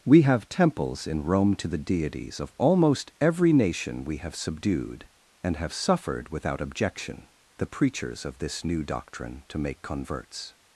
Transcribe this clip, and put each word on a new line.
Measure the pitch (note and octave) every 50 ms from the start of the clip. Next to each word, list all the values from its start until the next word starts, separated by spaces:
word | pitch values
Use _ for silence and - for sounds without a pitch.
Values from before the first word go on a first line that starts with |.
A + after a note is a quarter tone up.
| _
We | A#2+ C#3 E3+
have | D3 C#3 C3 A2 - _
temples | - - F3+ E3 - - D2 B1+ C2 - - F2
in | D#2 D#2 C#2+
Rome | D#2 F#2 G2 G2 G2+ G2
to | - -
the | E2 D#2
deities | D2+ D2 - F#2+ E2+ D#2 D2 - B1+ B1 A1+ - -
of | D2 C2+ _
almost | - - D3 F#3 F#3 E3 D3+ C3+ - - - _ _
every | C#3+ E3 E3 F3 F3+ E3+
nation | D#3 C3+ A2 F2 E2 - - - B1 B1+ C2
we | D2 D#2 D2
have | E2+ E2 -
subdued, | - - G2+ D#2+ D2+ - G#2+ F#2 C#2 A#1+ A#1 A#1+ C2+ - - _ _ _ _ _ _
and | - F#2 D#2+
have | D2 E2 D#2
suffered | - - - - F#3 F3 - - C2 A#1+ B1+ -
without | D#2+ D2+ - E2 C#2 C#2
objection | D2+ C#2+ - - A2 F#2 - - - - A#1+ - - _ _ _ _ _ _
the | - G2
preachers | - - - D3 C3 - - - A#1+ A#1 -
of | - C#2+ C2+
this | - D#2 D2 - -
new | - E2 E2+ D#2+
doctrine | D2+ - C#2+ A#1+ - - - - B1+ A#1 B1+ C#2+ - _
to | -
make | D#2+ D2 C#2+ C2 _
converts. | - - D#2 C#2 C2+ - D#2 B1+ - _ - - - - _ _ _ _ _